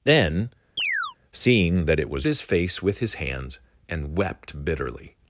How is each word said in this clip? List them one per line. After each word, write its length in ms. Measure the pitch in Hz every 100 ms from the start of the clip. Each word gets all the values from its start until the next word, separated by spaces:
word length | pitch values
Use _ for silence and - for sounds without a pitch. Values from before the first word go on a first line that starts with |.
Then, 480 | - 151 85 85 120 _ _ - - - - - _
seeing 520 | - 127 120 85 90
that 140 | 80 78
it 100 | 71
was 180 | 69 151
his 140 | 147
face 420 | - 90 90 -
with 160 | 95 101
his 160 | 113
hands, 460 | - 71 65 65 - _ _ -
and 280 | 85 73 80
wept 480 | 92 - - 73
bitterly. 520 | 71 76 65 64 - _